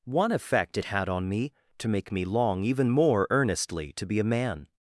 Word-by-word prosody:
One 180 - +1
effect - - 0
it - - -1
had 100 -1 -2
on 90 0 -2
me 115 +9 -2 0.3
to 115 - -4
make 100 +2 -2
me 95 -3 -2
long 100 -1 0
even 130 +1 +2
more 150 +5 +4
earnestly 85 - 0
to 100 - -5
be 105 +2 -2
a 110 - +2
man. 115 - -2
110 Hz, 210 wpm, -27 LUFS, 95-130 Hz, 0.3 s, more